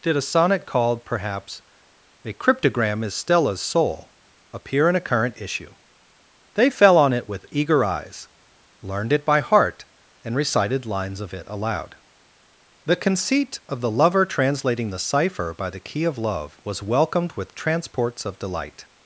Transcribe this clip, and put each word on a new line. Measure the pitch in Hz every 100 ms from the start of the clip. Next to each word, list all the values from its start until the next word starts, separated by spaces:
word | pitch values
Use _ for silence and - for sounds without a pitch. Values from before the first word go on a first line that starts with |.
Did | 165 147
a |
sonnet | - 165 175 190
called, | - 127 120 117
perhaps, | - 113 101 98 - - _ _ _ _ _ _
"A | 117
Cryptogram | 101 - 254 143 123 110 107
is | 110
Stella's | - - 170 127 95
Soul" | - 170 127 80 - _ _ _ _
appear | 113 - 139 160
in |
a | 180 -
current | 117 120 -
issue, | 98 - 80 - _ _ _ _ _ _ _
they | - 262
fell | - 202 175
on | 143
it | 123 -
with | 98 -
eager | 143 151 151
eyes, | 104 80 - - - _ _ _ _ _
learned | 95 98 110
it | 147
by | 147 147
heart | - 208 98 - - _ _ _
and | 117
recited | 123 147 117 101 131 117
lines | 98 95 98
of | 101
it | 92 -
aloud; | 101 110 92 - - _ _ _ _ _ _ _ _
the | 147 180
conceit | 196 190 - 277 277 - -
of | 127
the | 120
lover | 110 165 185
translating | 190 - 135 143 135 120 113
the | 95
cipher | - 143 117 - 85
by | 82 92
the | 92
key | - 147
of | 165 127
love | 110 87 76 -
was | 104 98
welcomed | 101 123 156 175 175
with | - 95
transports | - 156 165 - - 120 -
of | 101 92
delight. | 98 85 76 - - _